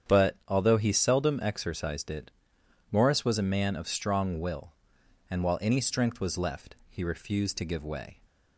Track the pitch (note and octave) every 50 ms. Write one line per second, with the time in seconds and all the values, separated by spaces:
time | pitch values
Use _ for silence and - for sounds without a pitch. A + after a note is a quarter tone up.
0 | _ - G2+ G2 F#2+ - - _ _ - G2 G2 F#2 A2+ A2+ G#2+ G#2+ G#2+ F#2+ -
1 | - - B2+ C3+ C3+ D3+ D3 B2+ - G#2+ G2+ - - F2 D#2+ - - D#2+ D2 C#2+
2 | - - D#2 D2+ C2 - _ _ _ _ _ _ _ _ _ _ _ _ G#2 G2+
3 | A#2 C3+ D3 - - B2 A2 G#2+ G2 F#2+ G2 G2+ G2 G2 G2 D2+ F2 - - -
4 | - G#2 G2+ G2 G2 F#2+ F2 D#2+ E2 F2+ D#2+ C#2 - - _ _ _ _ _ _
5 | _ _ _ _ _ _ F#2 F2+ F2 F2 F2 - G2 G#2+ B2 C3+ B2 - - B2+
6 | A#2+ A#2+ - - G2 F2+ - F#2 F2 E2 C#2 - - - - _ - _ - -
7 | F2+ E2+ E2 - - - G#2 G2+ G2+ G2 - - F2+ D#2+ E2+ D#2 D2 D2+ D2+ C#2
8 | - - - _ _ _ _ _ _ _ _